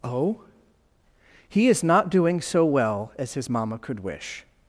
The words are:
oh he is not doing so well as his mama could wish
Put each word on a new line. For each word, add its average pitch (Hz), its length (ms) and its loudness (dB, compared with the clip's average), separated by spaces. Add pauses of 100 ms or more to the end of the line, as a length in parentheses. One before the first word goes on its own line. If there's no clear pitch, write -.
oh 135 380 -2 (1080)
he 220 180 4
is 233 160 4
not 170 260 4
doing 175 320 2
so 165 220 0
well 110 540 0
as 131 160 -6
his 127 180 -6
mama 113 280 -2
could 117 220 -10
wish - 460 -10 (240)